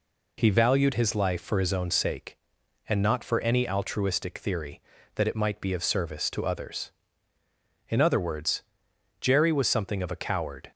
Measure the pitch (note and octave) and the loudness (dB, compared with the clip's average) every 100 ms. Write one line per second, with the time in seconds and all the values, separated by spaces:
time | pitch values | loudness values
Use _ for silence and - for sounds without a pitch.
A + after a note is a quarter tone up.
0 | _ _ _ - A2+ G2 A#2 C#3 C#3 A#2 | _ _ _ 2 4 6 4 4 2 2
1 | A#2 G#2+ F#2+ F2+ - G2 F#2 F#2 F2+ - | 0 0 0 -2 0 0 2 0 0 0
2 | F2+ C#2 - - _ _ _ _ - G2+ | 0 -4 -10 -20 _ _ _ _ -4 0
3 | G#2 A#2+ - A#2 A#2 B2 B2 G2 G2 - | 2 0 0 0 2 0 0 -2 -2 -2
4 | G2 - F2+ - - F2 D2+ - _ - | -2 -2 -6 -6 -4 -2 -4 -12 _ -20
5 | - - G#2 A2 G#2+ G2+ G2 F2+ - G2+ | -12 -2 0 2 -2 0 -2 -2 0 -2
6 | E2 D2+ - - F2 F2+ D2+ - - _ | -2 -4 -6 -2 -2 -2 -6 -10 -12 _
7 | _ _ _ _ _ _ _ _ _ A#2 | _ _ _ _ _ _ _ _ _ 2
8 | D#3+ A#2+ F2 D2+ D2+ - _ _ _ _ | 4 2 0 -4 -4 -6 _ _ _ _
9 | _ _ B2+ C3+ E3 D3+ B2 A#2 G2 G2+ | _ _ 2 4 4 2 2 0 0 -2
10 | F2+ E2+ - F#2+ D#2 C2+ - | -2 -4 -2 -2 -2 -8 -16